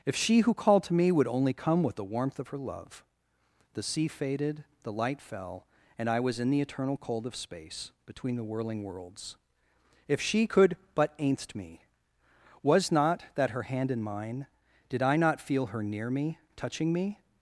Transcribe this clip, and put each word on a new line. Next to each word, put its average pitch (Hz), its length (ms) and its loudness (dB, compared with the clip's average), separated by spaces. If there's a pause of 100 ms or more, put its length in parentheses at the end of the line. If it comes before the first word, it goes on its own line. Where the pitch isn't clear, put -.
If 139 100 -2
she 226 260 4
who 214 120 4
called 202 300 6
to - 100 -2
me 175 180 4
would 143 160 6
only 127 260 2
come 165 300 2
with 113 120 0
the 104 80 -6
warmth 120 360 -4
of 131 100 -10
her 143 100 -8
love! 90 460 -10 (720)
The 107 100 -8
sea 160 240 -2
faded, 147 560 -4 (200)
the 110 100 -8
light 120 260 -2
fell, 92 460 -12 (320)
and 113 120 -2
I 117 100 2
was 123 200 0
in 123 100 0
the 143 120 2
eternal 139 360 -4
cold 113 280 -6
of 120 100 -10
space - 560 -14 (140)
between 123 300 -6
the 120 80 -6
whirling 110 400 -6
worlds. 92 520 -12 (720)
If 143 140 0
she 220 260 2
could 190 300 6 (180)
but 151 240 2
ainst 139 380 -2
me! 82 260 -12 (800)
Was 175 300 4
not 160 320 2 (100)
that 135 160 0
her 123 140 -6
hand 131 260 -2
in 120 120 -2
mine? 107 440 -8 (420)
Did 127 140 -2
I 135 140 4
not 160 240 2
feel 135 260 0
her 110 160 -6
near 104 280 -4
me, 147 280 -4 (180)
touching 160 360 -2
me? 190 260 -2 (240)